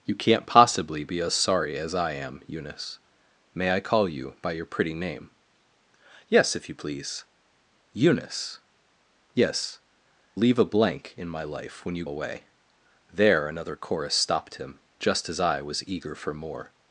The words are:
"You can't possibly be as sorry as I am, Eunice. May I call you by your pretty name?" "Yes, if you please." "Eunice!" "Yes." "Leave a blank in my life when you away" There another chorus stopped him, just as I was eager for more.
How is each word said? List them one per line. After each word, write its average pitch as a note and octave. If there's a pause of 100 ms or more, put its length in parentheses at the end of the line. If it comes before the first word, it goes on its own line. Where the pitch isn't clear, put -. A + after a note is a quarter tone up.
"You -
can't -
possibly D#2+
be F2
as E2+
sorry D#2
as D#2+
I E2+
am, C#2
Eunice. D2 (540)
May F#2
I F#2+
call G#2
you C2+
by F2
your E2
pretty E2
name?" F2 (960)
"Yes, -
if -
you D#2+
please." - (680)
"Eunice!" - (760)
"Yes." - (560)
"Leave A#2+
a A2+
blank G2
in F2+
my D#2+
life -
when F2+
you F2
away" D2 (680)
There F2
another D#2+
chorus D2+
stopped -
him, C2+ (200)
just -
as D#2+
I D#2+
was D2
eager E2
for -
more. D2+ (180)